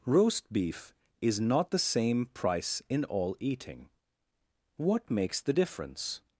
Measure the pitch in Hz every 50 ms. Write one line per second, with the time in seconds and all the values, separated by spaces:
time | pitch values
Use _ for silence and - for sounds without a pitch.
0 | _ 123 127 180 214 233 - - _ _ 107 107 90 82 - - - - _ _
1 | _ _ _ _ - 117 104 101 110 113 127 151 175 _ - 180 - - - 123
2 | 113 117 120 120 123 - _ - - 95 90 87 - - - - - _ 131 -
3 | - - - 98 90 92 92 _ 113 135 131 - - - 67 62 64 - _ _
4 | _ _ _ _ _ _ _ _ _ _ _ _ _ _ _ - 151 180 214 233
5 | _ - 120 104 92 90 - - - - 139 175 185 - - - 78 69 67 -
6 | - - - - _ _ _